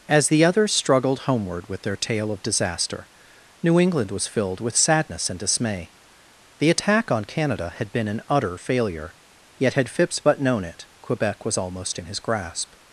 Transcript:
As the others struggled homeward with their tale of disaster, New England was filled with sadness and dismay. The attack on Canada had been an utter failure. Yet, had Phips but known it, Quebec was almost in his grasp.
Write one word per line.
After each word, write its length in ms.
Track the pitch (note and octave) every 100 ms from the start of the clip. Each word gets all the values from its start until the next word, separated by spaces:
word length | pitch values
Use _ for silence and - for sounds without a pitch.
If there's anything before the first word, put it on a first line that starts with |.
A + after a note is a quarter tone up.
| -
As 200 | D3+ C#3
the 160 | D#3
others 300 | E3 G3+ G#3+
struggled 460 | - - C3+ C3 C3+
homeward 480 | - B2 F#2+ F2 -
with 160 | F#2+
their 140 | G#2+ G2
tale 340 | - A2 G#2+
of 100 | G2+
disaster, 640 | - - G2 E2+ - - - - - - - -
New 160 | E3+ E3+
England 320 | F3+ E3 G2+
was 160 | G2 -
filled 320 | - G2 F#2+
with 160 | A#2
sadness 540 | - - D#3 - E2 -
and 100 | F2+
dismay. 540 | G2+ - A#2 F#2+ E2+ - - - _ - _ _
The 120 | D3
attack 420 | E3 - G#3+ -
on 140 | A#2
Canada 480 | G2+ - D3+ F#2+ F2
had 160 | - G#2
been 160 | A#2+ G#2+
an 140 | A2 -
utter 300 | C#3+ G#2
failure. 640 | F2+ - B2+ A2 D#2+ D#2 - _ _ _ _
Yet, 180 | B2+
had 140 | C#3 B2
Phips 320 | - F3 -
but 200 | D3 C#3
known 240 | C3+ A#2+
it, 220 | E2+ - - _
Quebec 440 | - B2 G#2+ G2
was 140 | A2+ G#2+
almost 400 | F#2 F#2 F#2 -
in 80 | E2+
his 140 | F#2+
grasp. 540 | - A2 E2+ - - - -